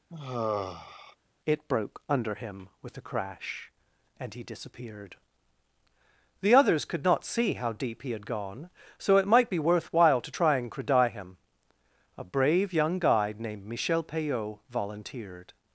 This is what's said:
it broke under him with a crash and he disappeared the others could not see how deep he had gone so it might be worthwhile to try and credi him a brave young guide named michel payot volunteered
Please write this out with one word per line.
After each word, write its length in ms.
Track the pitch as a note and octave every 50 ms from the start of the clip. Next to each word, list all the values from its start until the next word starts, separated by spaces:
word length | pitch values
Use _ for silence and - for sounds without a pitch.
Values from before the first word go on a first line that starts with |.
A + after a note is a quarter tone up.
| _ _ E3+ D#3 C#3 C3 B2+ A#2+ A2+ A2 G#2 G#2 F#2+ F#2 F2+ E2+ - - - - - - _ _ _ _ _ _ _
it 220 | - D3+ - _
broke 340 | _ C3 A2+ G#2 - _ - _
under 280 | - D3 C3+ A2 A2 G#2
him 340 | - A#2+ G#2+ F#2+ G2 F#2 - _ _
with 160 | - B2 -
a 40 | -
crash 720 | - - B2+ A#2 F#2+ G2 G2 - - - - - - - _ _ _ _ _ _ _ _ _
and 160 | _ C3+ A2+ -
he 100 | B2 A#2
disappeared 720 | - A2+ - - - - - B2+ A2+ G#2+ G#2 G2+ F#2+ - _ _ _ _ _ _ _ _ _ _ _ _ _ _ _ _ _ _ _ _ _ _ _ _ _
the 140 | - G3+ A#3
others 300 | C4 C#4 A3+ E3+ D3 -
could 180 | - - D3+ C3+
not 220 | F#3 E3 - -
see 280 | - - A#3 A#3+ G#3+ B2+
how 200 | G2 B2 A#2 A2
deep 300 | - C#3 A#2+ A2 _ -
he 80 | C3+
had 140 | A2+ G#2 G#2+
gone 440 | - A#2+ G#2+ G2+ F#2+ G2 A#2+ E3 F3+ _ - - - -
so 200 | _ - - G3
it 100 | G3 F#3+
might 220 | G3 A3 B3 B3 -
be 100 | F#3+ E3
worthwhile 600 | D3 E3 F3 E3+ - - - E3 E3+ D#3+ C#3 B2
to 100 | - -
try 280 | - - F3 D#3 C#3+
and 140 | C3 A#2+ A#2
credi 380 | - C#3+ A#2+ G#2+ C#3 B2+ B2 A#2+
him 280 | F#2+ G#2 F#2 F#2 F#2 _ _ _ _ _ _ _ _ _ _ _ _ _ _ _ _
a 60 | - -
brave 500 | F2+ - C#3 C3 C#3+ E3 F3+ G3+ F#3+ E3+
young 260 | D#3 D3+ D#3+ F3+ F3+
guide 420 | E3 C#3+ A#2+ A2 G#2 G#2+ G#2+ G#2
named 240 | A2+ A2 G#2+ G#2 G2
michel 380 | G#2 A#2 A#2 - - E3 E3 D#3+
payot 560 | - D#3+ D#3+ D#3 D3 C3+ A2+ G#2+ G#2 G#2+ - _ _
volunteered 840 | A#2 A#2+ G#2 G2+ G#2 G#2 G#2 - - B2 G#2+ F#2+ F2+ F2+ F2+ - _ _ _ _